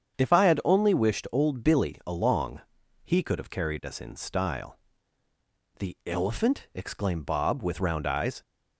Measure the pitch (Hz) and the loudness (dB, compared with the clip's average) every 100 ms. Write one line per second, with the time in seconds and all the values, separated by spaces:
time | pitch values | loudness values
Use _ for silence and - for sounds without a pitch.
0 | _ - 135 175 196 156 - 190 208 165 | _ -2 4 6 6 4 4 4 4 4
1 | 110 - - 131 151 127 131 151 80 - | 2 0 -4 0 0 2 2 4 2 -4
2 | - 87 117 95 62 62 _ _ _ _ | -8 0 2 2 -2 -8 _ _ _ _
3 | - 180 - 85 - - 80 76 71 - | -2 -2 0 -4 -4 -4 -4 -4 -8 -12
4 | 57 57 - 92 92 65 - - _ _ | -14 -12 -6 -2 -2 -4 -10 -18 _ _
5 | _ _ _ _ _ _ _ _ 92 - | _ _ _ _ _ _ _ _ -8 -6
6 | - 90 95 - 233 277 - - - - | -6 -2 -2 0 0 0 -6 -10 -10 -4
7 | 101 85 76 76 76 135 90 80 87 80 | -2 -2 -2 -2 0 -2 -4 -2 -2 -2
8 | 73 69 110 - _ _ _ | -2 -2 -4 -6 _ _ _